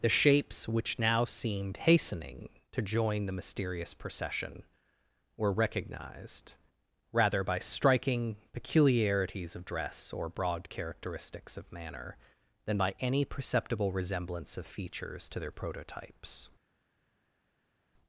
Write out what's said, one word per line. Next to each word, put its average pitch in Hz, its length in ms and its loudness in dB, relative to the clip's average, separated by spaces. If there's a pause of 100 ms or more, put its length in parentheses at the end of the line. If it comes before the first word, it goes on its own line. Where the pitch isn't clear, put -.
The 117 80 2
shapes - 580 4
which 113 300 0
now 117 280 2
seemed 98 520 0
hastening 80 720 4 (220)
to - 100 -2
join 107 460 0
the 95 40 -2
mysterious 92 640 -2
procession - 680 -4 (760)
were 104 160 2
recognized 90 1000 -4 (560)
rather 104 320 2
by 92 160 -2
striking 123 760 2 (140)
peculiarities 104 1040 2
of 87 80 -8
dress - 480 -2
or 85 160 -4
broad 85 420 -4
characteristics - 880 -4
of - 160 -12
manner 78 460 -10 (480)
than 104 140 0
by 95 200 2
any 135 260 0
perceptible 104 680 0
resemblance 90 680 -2
of 87 80 -6
features 85 640 -6
to - 100 -6
their 78 120 -6
prototypes. - 960 -6 (1600)